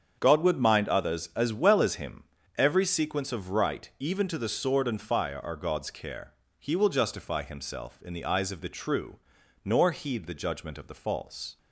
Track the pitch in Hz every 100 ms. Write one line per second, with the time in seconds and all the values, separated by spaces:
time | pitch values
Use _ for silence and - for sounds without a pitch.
0 | _ _ 131 151 175 151 120 107 104 95
1 | 85 82 - - 120 110 180 208 110 -
2 | 69 50 - _ _ - 139 175 185 -
3 | 151 147 135 117 90 101 87 67 - _
4 | 143 190 190 156 113 - 135 135 127 107
5 | - 117 78 69 - 78 85 76 76 -
6 | 76 60 - _ _ _ - 175 202 139
7 | 110 95 - 78 73 73 - 65 60 -
8 | 87 87 67 92 95 90 85 - - 135
9 | 60 - _ _ _ _ 98 120 175 147
10 | 147 120 82 82 87 80 80 71 - 76
11 | - 76 - - - - _